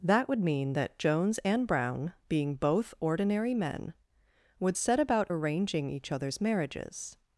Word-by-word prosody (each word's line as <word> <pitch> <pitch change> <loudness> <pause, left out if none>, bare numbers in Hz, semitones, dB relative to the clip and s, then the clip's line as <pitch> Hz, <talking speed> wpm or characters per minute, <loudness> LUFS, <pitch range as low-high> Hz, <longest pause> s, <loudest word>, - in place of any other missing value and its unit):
That 215 +8 +5
would 275 - 0
mean 140 -7 0
that 140 -3 -2
Jones 170 +7 +2
and 225 +6 +1
Brown, 145 - -1
being 145 -3 0
both 155 - +1
ordinary 200 +9 +1
men, 230 - -3 0.7
would 185 -1 +1
set 240 +7 +3
about 235 -10 +3
arranging 160 -1 -1
each 140 0 -8
other's 135 -2 -3
marriages. 205 -10 -3
175 Hz, 145 wpm, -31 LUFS, 145-210 Hz, 0.7 s, That